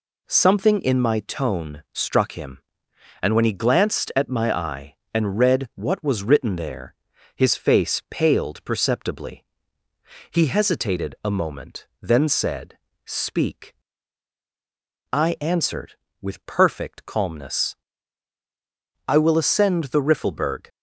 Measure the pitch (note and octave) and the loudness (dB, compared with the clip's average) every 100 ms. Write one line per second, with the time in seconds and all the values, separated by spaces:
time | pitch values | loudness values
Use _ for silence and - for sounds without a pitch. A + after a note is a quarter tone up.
0 | _ _ _ - F#3 G3+ G#3+ G#3 - C3 | _ _ _ 2 4 4 2 2 2 2
1 | A#2+ A2+ - - C3 F#2 D#2+ D2 _ - | 2 0 -4 -4 -2 -2 -6 -10 _ -8
2 | - A#2+ G2+ - C#2 C2 _ _ _ _ | 0 0 0 -6 -12 -14 _ _ _ _
3 | - - G2 A2+ A#2 F#2+ A2+ D3 G#3 - | -20 -4 2 4 2 2 2 2 2 -2
4 | - - C#3+ B2 A2+ - E2 C#2 C#2+ _ | -2 -2 -2 -2 0 -2 -4 -8 -12 _
5 | _ A2+ G#2+ G2+ B2+ C3 C3+ - A2 F#3+ | _ -2 -2 2 4 2 -2 -6 -4 -2
6 | D3+ A2 G2+ D3 A2+ F2 D#2 C2+ C2 _ | -2 -2 4 4 4 -2 -4 -8 -14 _
7 | _ _ _ _ C3 - - A#2 F2 - | _ _ _ _ 0 2 4 4 2 -4
8 | _ - D#3+ A2+ D2 D#2 - A2+ - B2 | _ 0 2 2 0 -8 -6 -2 -2 -2
9 | - D2 C#2 B1+ _ _ _ _ _ _ | -4 -6 -10 -10 _ _ _ _ _ _
10 | _ - - E3+ D3+ F3 G#3+ D3 A2 F2+ | _ -20 -4 0 2 2 0 -2 -2 -2
11 | D#2 - G#2 G2+ D#2+ C#2 B1+ - _ _ | -2 -4 -2 -2 -2 -6 -14 -16 _ _
12 | F#2 A#2+ D3+ - F#2 C#2 - - _ _ | 2 2 4 0 -2 -4 -10 -20 _ _
13 | - - - - A#2 - - _ _ _ | -12 -8 -4 -2 -2 -4 -20 _ _ _
14 | _ _ _ _ _ _ _ _ _ _ | _ _ _ _ _ _ _ _ _ _
15 | _ C3+ E3 - D#3+ F3 - C#2+ C#2 _ | _ 0 0 0 -2 -2 -2 -6 -10 _
16 | _ _ G2 - - - F3+ - E2 - | _ _ -8 -8 -8 2 2 2 -10 -10
17 | - A2+ F#2+ D#2 C#2 - - - _ _ | -6 -2 -2 -4 -8 -6 -6 -8 _ _
18 | _ _ _ _ _ _ _ _ _ _ | _ _ _ _ _ _ _ _ _ _
19 | - D3 D#3 D#3+ - - G3+ F3 C#3 D3+ | 0 2 4 2 0 2 2 2 0 0
20 | C#3 D3+ G#2 D2 D2 C2+ - _ | 2 0 0 -2 -4 -4 -12 _